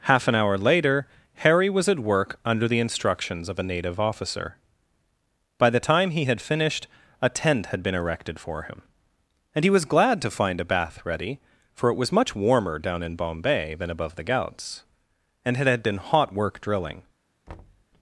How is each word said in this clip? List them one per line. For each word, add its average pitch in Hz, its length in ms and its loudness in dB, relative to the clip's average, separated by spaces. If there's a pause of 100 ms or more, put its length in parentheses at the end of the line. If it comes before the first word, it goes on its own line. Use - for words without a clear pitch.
Half 127 220 4
an 123 60 4
hour 104 240 2
later, 139 500 2 (280)
Harry 175 340 4
was 190 180 0
at 196 120 2
work 101 440 0
under 117 240 0
the 117 120 0
instructions 92 680 -4
of 92 120 -6
a 92 100 -4
native 87 300 -6
officer. - 580 -4 (1000)
By 120 100 6
the 120 100 2
time 175 320 2
he 151 140 -2
had 127 160 0
finished, 156 460 -2 (340)
a 127 80 2
tent 135 380 0
had 92 160 -6
been 95 120 -2
erected 85 440 -4
for 78 240 -10
him; - 180 -16 (720)
and 151 100 0
he 190 60 4
was 196 160 4
glad 196 380 4
to 117 80 -2
find 92 280 0
a 87 60 -4
bath 87 400 -2
ready, 85 340 -6 (360)
for 123 160 2
it 92 60 -2
was 123 140 -2
much 226 240 0
warmer 101 440 2
down 87 240 -4
in 85 120 -6
Bombay 82 600 -4
than 87 160 -6
above 80 240 -6
the 80 80 -12
Ghauts, - 600 -6 (600)
and 123 120 0
it 139 100 2
had 123 160 2
been 104 140 0
hot 139 360 0
work 101 280 -4
drilling. 90 420 -4 (1000)